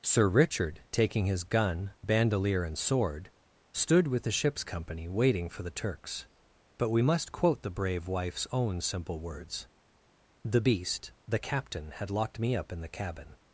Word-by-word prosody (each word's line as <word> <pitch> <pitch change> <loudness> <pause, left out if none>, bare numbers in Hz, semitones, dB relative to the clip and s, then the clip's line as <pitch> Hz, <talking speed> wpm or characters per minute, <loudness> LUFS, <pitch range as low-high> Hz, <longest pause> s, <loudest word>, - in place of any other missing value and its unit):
Sir 110 -4 +6
Richard, 95 - +3
taking 110 -2 +2
his 95 -2 0
gun, 95 -1 0
bandolier, 100 -4 +3
and 80 -3 -6
sword, 85 - 0 0.4
stood 170 0 +5
with 125 -3 -1
the 115 - -1
ship's 145 +7 +2
company 80 -1 -8
waiting 100 -2 +2
for 85 - -10
the 90 - -6
Turks. - - -6 0.5
But 120 - +1
we 115 +1 +4
must 165 +6 +2
quote 170 -4 +3
the 105 - -5
brave 90 -2 -3
wife's 90 -1 -2
own 115 -9 0
simple 85 -3 -3
words: 80 -2 -8 0.8
"The 120 +1 +3
beast 105 -7 +1 0.2
the - - +1
captain 75 0 -5
had 100 +5 -7
locked 110 +2 -2
me 120 +2 +1
up - - -5
in 85 - -7
the 80 - -8
cabin. - - -9
100 Hz, 170 wpm, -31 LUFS, 85-115 Hz, 0.8 s, Sir